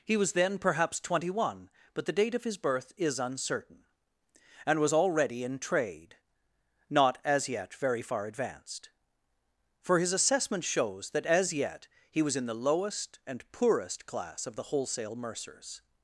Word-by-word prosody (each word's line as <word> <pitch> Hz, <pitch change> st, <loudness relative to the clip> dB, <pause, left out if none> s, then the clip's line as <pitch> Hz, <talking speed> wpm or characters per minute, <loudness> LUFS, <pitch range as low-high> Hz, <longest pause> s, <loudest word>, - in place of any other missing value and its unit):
He 220 Hz, -, +2 dB
was 200 Hz, -2 st, +2 dB
then 185 Hz, +2 st, +3 dB
perhaps 170 Hz, -3 st, +2 dB
twenty 175 Hz, -1 st, -1 dB
one 105 Hz, -, -2 dB, 0.2 s
but 155 Hz, -, -5 dB
the 180 Hz, -, 0 dB
date 210 Hz, +5 st, +2 dB
of 240 Hz, -, -2 dB
his 225 Hz, -4 st, -3 dB
birth 130 Hz, -6 st, -2 dB
is 145 Hz, -6 st, 0 dB
uncertain 130 Hz, +1 st, -4 dB, 0.8 s
and 155 Hz, +1 st, +3 dB
was 150 Hz, +1 st, +3 dB
already 155 Hz, -7 st, +3 dB
in 130 Hz, +2 st, -5 dB
trade, 80 Hz, -8 st, -2 dB, 0.7 s
not, 140 Hz, -3 st, +5 dB
as 145 Hz, -1 st, +3 dB
yet, 130 Hz, -, -6 dB
very 125 Hz, -4 st, -1 dB
far 100 Hz, -, -4 dB
advanced, 110 Hz, -, -8 dB, 0.9 s
for 180 Hz, -1 st, +4 dB
his 180 Hz, +2 st, +2 dB
assessment 210 Hz, -, +4 dB
shows 95 Hz, -6 st, -1 dB
that 150 Hz, -, -1 dB
as 175 Hz, +1 st, +4 dB
yet 140 Hz, -, -4 dB, 0.2 s
he 155 Hz, -, +2 dB
was 145 Hz, -3 st, +1 dB
in 130 Hz, -3 st, -2 dB
the 115 Hz, -, -4 dB
lowest 155 Hz, -, -1 dB
and -, -, -10 dB
poorest 435 Hz, -3 st, +1 dB
class -, -, -6 dB
of -, -, -10 dB
the -, -, -7 dB
wholesale 125 Hz, -6 st, -3 dB
Mercers. 115 Hz, -3 st, -9 dB
150 Hz, 165 wpm, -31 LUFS, 130-185 Hz, 0.9 s, not